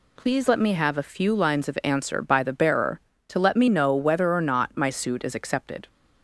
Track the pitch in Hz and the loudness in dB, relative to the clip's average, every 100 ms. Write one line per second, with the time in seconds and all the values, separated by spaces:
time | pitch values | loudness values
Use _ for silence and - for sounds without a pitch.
0 | _ - 254 262 254 240 214 180 147 147 | _ -6 -2 0 2 2 2 2 0 0
1 | - - 190 220 160 147 143 139 - 139 | -6 -2 0 2 2 0 -2 -4 -2 -2
2 | - - - 135 131 135 160 135 87 175 | -2 -6 0 0 0 0 0 2 -2 -6
3 | _ _ _ 180 190 226 247 180 139 139 | _ _ _ 0 2 4 2 4 2 2
4 | 147 165 175 175 156 127 123 - 139 - | 0 0 0 0 0 0 -2 -2 -4 -2
5 | 123 123 - 113 - 135 - - - _ | -6 -4 -6 -8 -4 -6 -6 -14 -14 _
6 | _ _ | _ _